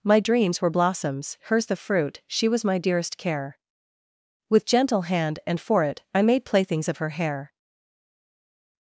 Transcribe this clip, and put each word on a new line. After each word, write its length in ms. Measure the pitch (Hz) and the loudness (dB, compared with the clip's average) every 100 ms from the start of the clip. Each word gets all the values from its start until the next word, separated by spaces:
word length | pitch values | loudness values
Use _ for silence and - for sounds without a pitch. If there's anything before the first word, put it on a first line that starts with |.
My 160 | 196 214 | 4 4
dreams 420 | 208 240 196 175 | 4 2 2 0
were 100 | 175 | 0
blossoms, 680 | 170 175 185 160 135 143 - | 2 0 0 -6 -6 -10 -16
hers 220 | - 226 220 | -2 -2 0
the 100 | 180 | -6
fruit, 460 | - 190 139 - _ | -2 -2 -2 -6 _
She 220 | - 226 | -2 0
was 160 | 233 | 0
my 140 | 208 185 | 0 0
dearest 400 | 185 175 170 - | 0 -2 -4 -8
care; 400 | 180 151 139 - _ _ _ _ _ _ _ _ _ | -6 -6 -8 -14 _ _ _ _ _ _ _ _ _
With 160 | 220 | 2
gentle 380 | - 254 269 208 | 4 2 2 0
hand, 380 | 170 180 160 156 - | 0 -2 -2 -4 -4
and 140 | 170 | -6
for 240 | - 214 | 0 0
it, 200 | 151 - _ | 0 -4 _
I 80 | 190 | 2
Made 240 | 220 254 - | 4 2 2
playthings 420 | 196 190 156 156 | 0 0 -2 -4
of 100 | 160 | -4
her 120 | 156 | -6
hair. 420 | 151 160 143 143 _ _ _ _ _ _ _ _ _ _ _ _ _ | -4 -4 -4 -10 _ _ _ _ _ _ _ _ _ _ _ _ _